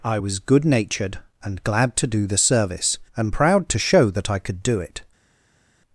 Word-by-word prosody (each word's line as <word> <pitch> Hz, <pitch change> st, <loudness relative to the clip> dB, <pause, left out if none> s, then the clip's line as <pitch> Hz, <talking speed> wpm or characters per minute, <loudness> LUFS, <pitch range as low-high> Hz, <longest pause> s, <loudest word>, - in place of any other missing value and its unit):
I 115 Hz, -2 st, -2 dB
was 100 Hz, -1 st, -4 dB
good 135 Hz, +8 st, +3 dB
natured 105 Hz, -, -1 dB, 0.2 s
and 100 Hz, -4 st, -10 dB
glad 115 Hz, +2 st, 0 dB
to -, -, +1 dB
do 110 Hz, -5 st, -3 dB
the 100 Hz, 0 st, -4 dB
service, 105 Hz, -7 st, +2 dB, 0.2 s
and 110 Hz, -3 st, -3 dB
proud 170 Hz, -, +2 dB
to 115 Hz, -, 0 dB
show 175 Hz, -, +4 dB
that 100 Hz, +1 st, -6 dB
I 100 Hz, -1 st, -2 dB
could 95 Hz, 0 st, -10 dB
do 115 Hz, -4 st, -1 dB
it. -, -, -13 dB
105 Hz, 190 wpm, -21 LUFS, 100-125 Hz, 0.2 s, show